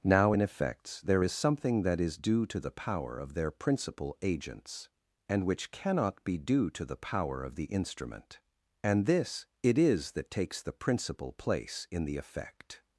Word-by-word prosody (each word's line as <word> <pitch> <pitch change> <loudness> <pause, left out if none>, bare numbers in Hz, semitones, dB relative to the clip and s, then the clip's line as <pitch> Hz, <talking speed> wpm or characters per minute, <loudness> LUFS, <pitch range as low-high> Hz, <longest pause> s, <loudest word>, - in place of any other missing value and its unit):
Now 95 +2 +8
in 105 -1 +5
effects 105 - -2
there 95 -2 +4
is 90 - +2
something 140 -8 +2
that 90 -2 +2
is 85 -2 0
due 110 +1 +3
to - - -4
the - - -6
power - - -5
of 70 +1 -9
their 80 -2 -1
principal 80 - -2
agents, 90 -7 -4 0.4
and 100 -2 +1
which 95 - -1
cannot 165 - 0
be 95 -2 -1
due 75 - +2
to - - -6
the - - -8
power 65 -1 -3
of 65 0 -8
the 80 - -4
instrument; 90 -9 -6 0.4
and 100 -1 +4
this 170 -1 +2 0.2
it 125 +3 +5
is 105 - +5
that - - -6
takes - - -3
the - - -7
principal 65 -2 -2
place - - -3
in 85 -2 -2
the 75 -1 -3
effect. 70 - -10
95 Hz, 180 wpm, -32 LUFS, 75-110 Hz, 0.4 s, Now